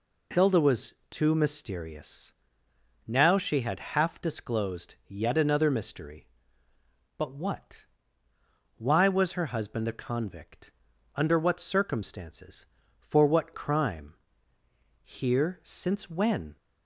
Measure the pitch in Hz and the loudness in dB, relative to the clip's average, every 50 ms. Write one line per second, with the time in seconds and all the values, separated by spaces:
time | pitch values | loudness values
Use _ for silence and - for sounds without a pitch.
0 | _ _ _ _ _ _ - 175 190 196 185 170 151 143 127 - - - _ _ | _ _ _ _ _ _ 2 4 4 6 6 6 6 4 4 2 -2 -10 _ _
1 | _ _ - - 151 151 160 160 156 147 - - - - 95 87 80 80 78 73 | _ _ -4 0 2 2 4 4 2 2 0 -4 -6 -6 -6 -6 -6 -8 -10 -12
2 | - - - - - - _ _ _ _ _ _ _ _ _ _ _ _ _ _ | -12 -14 -14 -14 -16 -18 _ _ _ _ _ _ _ _ _ _ _ _ _ _
3 | _ - 113 131 147 170 190 196 - - 151 139 113 117 98 - - - - 151 | _ -2 2 4 6 6 6 4 0 0 -2 0 0 -2 -4 -6 -8 -2 0 0
4 | 156 170 - - - 165 - - _ - 120 110 104 95 92 85 - - - _ | 0 0 -2 -6 -6 -4 -4 -4 _ -2 0 0 0 0 -4 -6 -10 -14 -16 _
5 | _ _ 98 98 110 117 135 160 151 147 147 147 156 151 135 113 104 - - - | _ _ -6 -2 -2 0 2 2 2 2 2 4 4 2 2 0 -2 -4 -8 -10
6 | 82 73 76 78 - _ _ _ _ _ _ _ _ _ _ _ _ _ _ _ | -14 -14 -14 -18 -20 _ _ _ _ _ _ _ _ _ _ _ _ _ _ _
7 | _ _ _ - 160 131 139 139 165 196 151 - _ _ - - - _ _ _ | _ _ _ -6 -6 -6 -6 -6 -6 -6 -6 -6 _ _ -20 -20 -20 _ _ _
8 | _ _ _ _ _ _ _ _ _ _ _ _ _ _ _ _ 113 127 151 170 | _ _ _ _ _ _ _ _ _ _ _ _ _ _ _ _ 0 2 4 4
9 | 190 196 185 190 190 180 - 185 170 135 123 117 107 - - 113 110 113 110 - | 4 4 4 2 0 0 0 -4 -4 -2 -2 -4 -4 -2 -4 -2 -2 -2 -4 -6
10 | - - 120 120 113 98 - 82 80 _ - _ - - _ _ _ _ _ _ | -8 -6 -4 -4 -4 -4 -6 -12 -16 _ -20 _ -20 -20 _ _ _ _ _ _
11 | _ _ _ - 151 156 170 165 160 180 170 - - - - 190 202 - 147 113 | _ _ _ -2 2 2 2 2 2 0 0 0 -6 0 0 0 0 0 -2 -4
12 | 98 - - 101 87 80 - - - - - - - _ _ _ _ _ _ _ | -4 -6 -8 -10 -12 -10 -14 -16 -16 -16 -18 -20 -20 _ _ _ _ _ _ _
13 | _ _ - 151 151 143 156 165 156 - - - - - 147 156 151 113 85 78 | _ _ 4 6 6 6 4 2 2 -2 -14 -10 -4 -2 0 0 0 0 -2 -6
14 | 71 73 - _ _ _ _ _ _ _ _ _ _ _ _ _ _ _ _ _ | -12 -16 -20 _ _ _ _ _ _ _ _ _ _ _ _ _ _ _ _ _
15 | _ - - - 135 127 123 131 147 175 180 - _ - - - - 180 202 202 | _ -20 -10 -4 0 2 2 2 2 0 -2 -8 _ -8 -8 -4 -2 -2 -2 -2
16 | - - 165 165 208 233 208 110 80 76 73 _ _ _ _ _ _ | -4 -8 -2 0 0 0 0 -2 -4 -10 -14 _ _ _ _ _ _